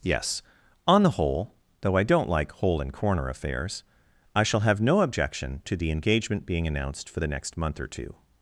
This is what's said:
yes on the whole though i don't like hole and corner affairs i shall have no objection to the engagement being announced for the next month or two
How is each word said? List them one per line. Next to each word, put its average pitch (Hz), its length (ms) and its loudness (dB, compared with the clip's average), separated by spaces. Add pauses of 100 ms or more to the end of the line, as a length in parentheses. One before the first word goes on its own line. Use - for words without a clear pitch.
yes - 400 -2 (460)
on 202 160 6
the 180 100 4
whole 76 420 -2 (280)
though 95 140 2
i 95 80 6
don't 151 260 2
like 78 220 0
hole 87 280 0
and 67 120 -4
corner 87 360 -2
affairs 67 560 -6 (500)
i 107 100 4
shall 107 180 2
have 104 180 4
no 156 220 4
objection 69 640 -4
to 101 100 -2
the 82 160 -2
engagement 101 540 0
being 82 200 -2
announced 69 440 -6
for - 100 -8
the 82 80 0
next 69 300 -6
month 78 240 -4
or 69 60 -6
two - 280 -10 (280)